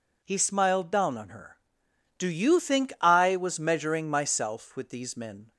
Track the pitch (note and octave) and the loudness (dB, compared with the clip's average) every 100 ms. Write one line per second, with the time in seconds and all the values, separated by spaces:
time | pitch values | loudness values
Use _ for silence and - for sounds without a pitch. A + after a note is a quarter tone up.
0 | _ _ - F#3+ - G3 F#3+ F#3+ E3+ G#3 | _ _ -6 -2 -2 2 2 2 0 0
1 | F3 A#2+ G2+ G2+ D#2+ - _ _ _ _ | 0 -2 -12 -16 -18 -20 _ _ _ _
2 | _ _ F#3 D#3+ A#3+ F4 - C4+ C4 - | _ _ -6 0 2 2 4 0 0 2
3 | E3+ F3 F3+ F#3+ F3+ D#3+ D#3+ E3 D3+ D#3+ | 6 6 4 2 -2 -2 0 0 0 -4
4 | D#3 D3 C#3+ - A2 A2 - - B2 B2 | -2 -2 -2 -4 -4 -8 -12 -14 -12 -10
5 | B2 - A2+ G2+ A2 | -10 -10 -12 -12 -18